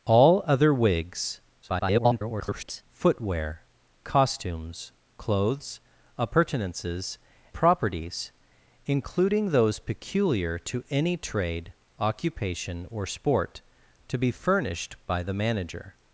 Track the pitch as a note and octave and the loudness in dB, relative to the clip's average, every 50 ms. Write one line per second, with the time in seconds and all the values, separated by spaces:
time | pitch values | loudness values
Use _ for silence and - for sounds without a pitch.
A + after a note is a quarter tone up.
0 | _ - A2+ A#2 C3 D#3 F3+ G3+ - D#3+ C#3+ B2 D3+ D#3 C#3+ B2+ A#2 G#2 F2+ E2 | _ 6 8 8 8 8 6 4 4 2 4 6 6 4 6 6 4 4 4 4
1 | E2 F2+ - - - - - - _ _ _ _ _ - F#2 F2+ G2+ F#2 G2 A#2+ | 0 -4 -8 -10 -8 -8 -10 -12 _ _ _ _ _ -4 -4 -2 0 2 2 4
2 | A#2 B2 A#2+ A2 G#2+ A2+ A#2 G#2 - - G2+ - - - - - _ _ _ - | 4 2 2 2 -4 -6 -6 -6 -4 -6 -6 -8 -8 -12 -14 -14 _ _ _ 2
3 | - F3+ - - A#2+ G2 F2+ D#2+ D#2 D#2 D#2+ - _ _ _ _ _ _ _ _ | 2 2 2 2 -2 -2 -2 -2 -2 -4 -6 -10 _ _ _ _ _ _ _ _
4 | _ - - C#3 C3+ C3 - - - F#2+ E2+ D#2+ D#2+ D#2+ E2 - - - _ _ | _ 0 2 2 2 2 0 -6 -6 -6 -6 -6 -8 -10 -12 -14 -16 -18 _ _
5 | _ _ _ - - - G#2 G2 G2+ G#2+ C3+ C#3+ - - - - _ _ _ _ | _ _ _ -10 -4 -2 0 2 2 0 0 -2 -8 -14 -16 -16 _ _ _ _
6 | _ _ _ - A#2+ - - E3 E3 - - B2+ G#2 F2+ E2+ - - F2 E2+ F2+ | _ _ _ -6 -6 0 2 2 2 2 -2 -4 -4 -6 -6 -8 -6 -6 -6 -6
7 | G2 - - _ _ _ _ _ _ _ - - - E3+ F3+ - - G2+ F2+ E2 | -8 -10 -12 _ _ _ _ _ _ _ -6 2 4 4 4 4 0 -4 -2 -4
8 | D#2+ F2 - - - - _ _ _ _ _ _ _ _ _ _ _ - C#3 C#3 | -8 -8 -10 -12 -14 -14 _ _ _ _ _ _ _ _ _ _ _ -2 -2 -2
9 | - - - - F#3 G3 G#3 G#3+ G#3+ G3 D3+ B2+ A2+ A2 G#2+ - _ - A2 - | -2 -4 0 0 0 2 2 0 0 2 4 4 4 4 2 -2 _ -8 -8 -8
10 | - - - G3 G3+ F3+ B2+ G2+ F2 E2 E2 E2+ _ - - B2 - _ A#2 C#3 | -10 -4 0 0 2 2 2 0 0 -2 -4 -4 _ -6 -8 -8 -6 _ -2 0
11 | D#3 F3 F3+ E3 - - - G#2+ F#2 E2+ E2 E2+ E2+ F#2 - _ _ _ _ - | 0 0 -2 -4 -6 -4 -4 -2 -2 -2 -4 -6 -8 -12 -20 _ _ _ _ -2
12 | G#2 G#2+ G#2+ - - E3 - - G#2+ F#2 F2 - - - F2 E2+ F2+ - A2+ G#2+ | -2 -2 -2 -2 -4 -6 -4 -2 -4 -4 -4 -6 -6 -8 -8 -8 -10 -8 -8 -8
13 | G2 - - - _ D3 C3+ G2+ - - _ - _ _ _ _ _ _ _ _ | -6 -6 -8 -4 _ 0 2 2 0 -2 _ -20 _ _ _ _ _ _ _ _
14 | _ - - B2 B2+ B2 A2 - - F3+ F#3+ G3 D3+ F#2 E2+ - - - - - | _ -6 -2 0 0 0 -2 -2 -2 0 0 0 0 -4 -6 -8 -10 -12 -14 -18
15 | _ - F2+ F2 F2 G2 F#2+ G2+ G#2+ A#2 A#2 G2+ F2+ E2 - F2 - F#2+ _ _ | _ -4 -4 -2 -2 -4 -4 -2 -2 -2 -2 -2 -4 -6 -10 -14 -14 -16 _ _
16 | _ _ | _ _